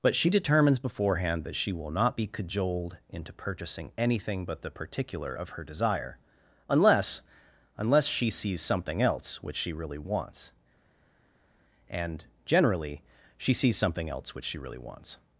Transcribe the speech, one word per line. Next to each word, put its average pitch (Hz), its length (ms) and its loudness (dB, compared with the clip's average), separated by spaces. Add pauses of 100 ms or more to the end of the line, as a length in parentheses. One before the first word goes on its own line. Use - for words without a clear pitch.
But 160 140 4
she - 140 4
determines 147 500 4
beforehand 90 640 0
that 78 120 -8
she - 160 -2
will 78 200 -4
not 101 260 2
be 110 120 -2
cajoled 90 720 -2 (120)
into 82 240 -10
purchasing - 640 -8
anything 107 480 0
but 87 180 -6
the 80 80 -6
particular 78 640 -6
of 80 180 -8
her 82 140 -10
desire, 78 540 -4 (500)
unless 143 520 4 (560)
unless 117 300 4
she 120 240 0
sees 95 320 0
something 90 400 0
else 87 400 0
which - 140 -6
she 87 160 -2
really 76 260 -6
wants. 90 540 -6 (1400)
And 85 380 -6 (200)
generally, 92 560 2 (360)
she - 160 0
sees 123 240 6
something 82 320 0
else 65 240 -8
which 67 120 -12
she - 120 -6
really 62 200 -10
wants. 52 400 -12 (220)